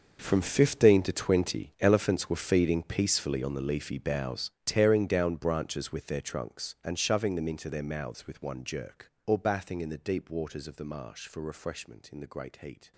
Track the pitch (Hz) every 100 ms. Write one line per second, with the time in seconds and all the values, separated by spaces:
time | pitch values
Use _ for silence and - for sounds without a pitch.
0 | _ - - 98 90 - 139 - 110 98
1 | 92 - - 92 87 55 - _ 98 104
2 | - 92 - 82 - 92 85 82 - -
3 | 101 - 73 69 67 69 69 73 - 65
4 | 73 71 65 58 - _ - 110 107 107
5 | 101 92 87 82 82 80 - 76 69 76
6 | - 71 - 73 57 - - - - 87
7 | - 107 107 87 80 78 78 73 73 76
8 | 65 58 - - 71 65 64 73 53 _
9 | - _ - 107 107 98 - 87 80 78
10 | - 95 - 82 78 73 71 71 73 73
11 | 58 52 - 82 78 - 85 - - 57
12 | - 73 71 - 64 - 73 60 -